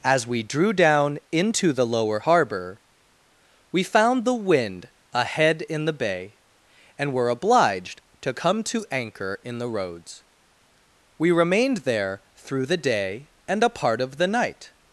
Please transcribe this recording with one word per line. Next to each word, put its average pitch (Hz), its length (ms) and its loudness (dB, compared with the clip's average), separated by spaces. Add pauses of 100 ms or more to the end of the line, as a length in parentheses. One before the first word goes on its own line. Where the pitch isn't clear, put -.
As 131 220 2
we 120 160 -2
drew 156 320 0
down 151 460 4 (120)
into 180 420 0
the 123 120 2
lower 110 360 -2
harbor, 104 600 0 (880)
we 185 120 0
found 233 420 2
the 254 80 2
wind 135 560 0 (240)
ahead 156 500 0
in 156 220 -6
the 156 80 -2
bay, 101 440 -6 (600)
and 143 160 -4
were 123 160 0
obliged 120 720 0 (200)
to 131 120 -4
come 196 320 0
to 220 280 -4
anchor 104 520 -6
in 120 140 -10
the 120 100 -6
roads. 92 560 -8 (920)
We 170 140 2
remained 190 480 2
there 101 420 -2 (140)
through 135 320 -4
the 175 100 0
day 117 540 -2 (160)
and 202 140 0
a 233 80 4
part 120 300 0
of 131 180 -4
the 175 100 2
night. 233 440 -4 (220)